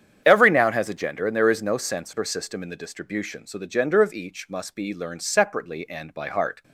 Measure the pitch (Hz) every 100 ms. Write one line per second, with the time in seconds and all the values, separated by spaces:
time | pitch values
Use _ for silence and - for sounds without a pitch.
0 | _ _ 156 208 233 147 113 113 101 95
1 | 78 73 101 110 113 107 101 123 - 87
2 | 82 - 101 90 - 101 90 85 85 -
3 | 82 104 101 - - 98 92 117 139 190
4 | 214 110 90 - - 95 - - 101 90
5 | 85 85 - - 104 - 85 80 - 82
6 | 78 80 71 101 80 - _